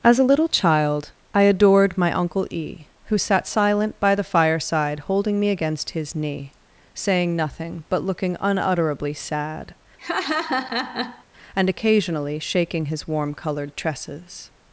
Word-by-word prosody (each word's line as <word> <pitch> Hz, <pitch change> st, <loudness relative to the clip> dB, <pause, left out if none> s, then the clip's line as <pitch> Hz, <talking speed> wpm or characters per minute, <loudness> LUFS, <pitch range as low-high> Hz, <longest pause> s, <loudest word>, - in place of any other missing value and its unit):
As 235 Hz, +1 st, +7 dB
a 265 Hz, -, +6 dB
little 280 Hz, +5 st, +4 dB
child, 150 Hz, -, +2 dB, 0.2 s
I 200 Hz, -, +5 dB
adored 195 Hz, -1 st, +6 dB
my 175 Hz, -3 st, +2 dB
Uncle 180 Hz, +2 st, -1 dB
E, 155 Hz, -1 st, -8 dB, 0.2 s
who 210 Hz, -1 st, 0 dB
sat 195 Hz, -1 st, +2 dB
silent 205 Hz, 0 st, +1 dB
by 200 Hz, 0 st, +4 dB
the 205 Hz, -, -1 dB
fireside 160 Hz, -4 st, +1 dB
holding 200 Hz, +4 st, 0 dB
me 205 Hz, 0 st, +2 dB
against 160 Hz, -6 st, -2 dB
his 160 Hz, 0 st, -6 dB
knee, 145 Hz, -2 st, -6 dB, 0.4 s
saying 180 Hz, -3 st, +1 dB
nothing, 165 Hz, +1 st, -5 dB
but -, -, -1 dB
looking 185 Hz, -1 st, -2 dB
unutterably 170 Hz, -7 st, 0 dB
sad, 150 Hz, +1 st, -6 dB, 1.8 s
and 190 Hz, -1 st, +2 dB
occasionally 170 Hz, -8 st, 0 dB
shaking 170 Hz, -1 st, -1 dB
his 155 Hz, 0 st, -6 dB
warm 150 Hz, -2 st, -2 dB
coloured 145 Hz, -2 st, -6 dB
tresses. 160 Hz, +3 st, -7 dB
170 Hz, 135 wpm, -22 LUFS, 150-200 Hz, 1.8 s, As